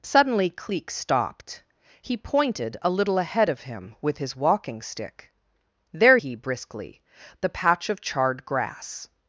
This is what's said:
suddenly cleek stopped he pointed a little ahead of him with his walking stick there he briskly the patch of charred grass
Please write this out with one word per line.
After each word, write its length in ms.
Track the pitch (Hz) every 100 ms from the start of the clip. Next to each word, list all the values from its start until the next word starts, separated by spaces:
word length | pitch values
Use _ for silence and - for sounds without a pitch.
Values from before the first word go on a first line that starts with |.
suddenly 460 | - 277 269 220 185
cleek 400 | - - 185 -
stopped 720 | - - 131 107 - - - _ _ _ _
he 160 | - 240
pointed 600 | - 277 294 - 113 117
a 80 | 175
little 300 | 185 202 190
ahead 320 | 170 220 202
of 120 | 135
him 340 | 131 110 92 -
with 160 | 151 143
his 180 | 135
walking 460 | 127 147 208 - 113
stick 520 | - - 104 - - _ _ _ _ _ _
there 240 | 160 233 254
he 180 | 139
briskly 680 | 117 131 123 - 107 90 - _ - - -
the 100 | 180
patch 400 | - 175 175 -
of 120 | 202
charred 440 | - - 131 131
grass 640 | - 135 107 - - - - _